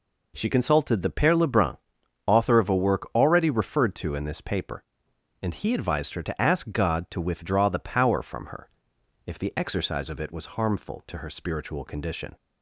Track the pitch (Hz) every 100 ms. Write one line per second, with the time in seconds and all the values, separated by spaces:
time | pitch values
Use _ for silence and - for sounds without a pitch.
0 | _ _ _ - 113 127 - 156 143 110
1 | 90 - 147 170 160 117 78 - _ _
2 | _ _ - 110 - 117 98 95 98 95
3 | - 113 143 170 160 113 - 151 120 -
4 | 80 71 73 76 - 101 - - _ _
5 | _ _ _ _ 92 - 214 240 92 76
6 | 71 90 80 - 127 180 - 101 92 82
7 | 85 95 85 85 87 98 101 87 - 123
8 | 127 82 - 60 - - - _ _ _
9 | _ _ - 82 98 - - 92 - 71
10 | 71 73 76 82 - - 110 101 - -
11 | - 78 73 - 87 80 - 76 67 73
12 | 80 - - - _ _